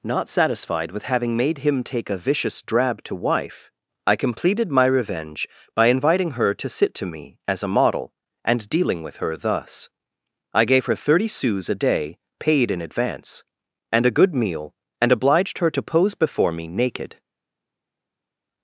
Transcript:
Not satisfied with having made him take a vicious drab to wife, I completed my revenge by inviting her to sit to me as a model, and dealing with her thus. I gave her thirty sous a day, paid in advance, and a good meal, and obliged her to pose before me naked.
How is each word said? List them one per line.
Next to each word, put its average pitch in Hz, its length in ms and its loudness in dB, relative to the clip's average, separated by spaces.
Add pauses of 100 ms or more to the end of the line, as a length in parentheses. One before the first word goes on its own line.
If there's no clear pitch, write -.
Not 127 260 -2
satisfied 95 640 0
with 104 120 -8
having 120 340 0
made 139 220 0
him 131 240 0
take 120 260 -6
a 98 80 -2
vicious 113 460 -2
drab 117 400 0
to - 100 -8
wife, 98 560 -4 (380)
I 107 80 4
completed 180 560 0
my 131 140 4
revenge 92 640 -2 (280)
by 113 120 4
inviting 151 440 2
her 110 240 0
to 135 140 -8
sit - 260 0
to 107 100 -6
me 78 320 -8 (100)
as 98 140 -2
a 101 60 -2
model, 95 440 0 (320)
and 113 240 0
dealing 117 360 0
with 76 140 -12
her 80 200 -4
thus. 95 520 -4 (640)
I 117 120 4
gave 131 220 2
her 117 80 0
thirty 175 320 2
sous 104 420 -2
a 104 60 0
day, 90 420 -2 (220)
paid 135 320 2
in 87 100 -2
advance, 85 600 -6 (480)
and 120 160 4
a 123 40 6
good 170 220 4
meal, 90 400 -2 (260)
and 120 120 4
obliged 135 480 2
her 170 100 2
to 143 140 -2
pose 180 320 0
before 104 360 2
me 82 160 -6
naked. 107 500 -4 (1500)